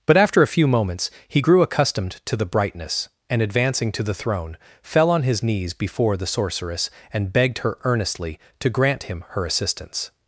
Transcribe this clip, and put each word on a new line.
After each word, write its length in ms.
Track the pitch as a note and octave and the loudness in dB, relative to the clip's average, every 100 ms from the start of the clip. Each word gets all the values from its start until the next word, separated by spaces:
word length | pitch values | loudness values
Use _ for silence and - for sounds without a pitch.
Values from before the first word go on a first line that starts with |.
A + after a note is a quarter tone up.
But 120 | - E3 | 4 4
after 240 | G#3 - | 6 6
a 60 | D3 | 4
few 200 | - D3 | 4 4
moments 440 | A#2+ G2 F2 - - _ | 4 0 -4 -8 -10 _
he 140 | D3 | 0
grew 220 | D#3 F#3 | 4 4
accustomed 600 | E3 - C#3 - F#2 - | 4 2 0 0 -6 -8
to 120 | - G#2+ | -6 -4
the 80 | |
brightness 640 | G2+ G#2+ G2+ E2+ D#2+ - - _ _ | 0 0 0 -4 -8 -8 -10 _ _
and 120 | A#2+ | -2
advancing 500 | G#2+ G#2+ C3 B2+ A2+ | 0 0 0 0 -4
to 120 | - | -2
the 100 | G#2+ | -4
throne 440 | G2+ A#2 G2 E2 E2 - _ | -4 -4 -4 -6 -14 -20 _
fell 280 | - D#3+ E3 | -2 2 4
on 140 | E3+ | 2
his 200 | C3 A2 | 0 0
knees 300 | A2+ G#2 F2+ | 0 -2 -4
before 440 | - G2+ - A2+ F#2+ | -4 -6 0 0 0
the 100 | F#2 | -4
sorceress 640 | - F#2+ - F2 E2+ - - - | -4 -4 -4 -8 -6 -8 -10 -8
and 200 | A2 G2 | -4 0
begged 260 | A#2+ B2+ A#2 | 2 0 0
her 180 | A2+ - | -4 -2
earnestly 560 | B2+ A#2+ G2 - E2+ D#2+ _ _ | -2 0 -2 -6 -8 -10 _ _
to 100 | C3 | -2
grant 340 | A2 C3+ C3 | 0 0 0
him 200 | - F2 - | -8 -10 -8
her 160 | - | -6
assistance. 680 | E2+ - G2 - E2+ - - _ | -4 -4 -4 -6 -10 -10 -12 _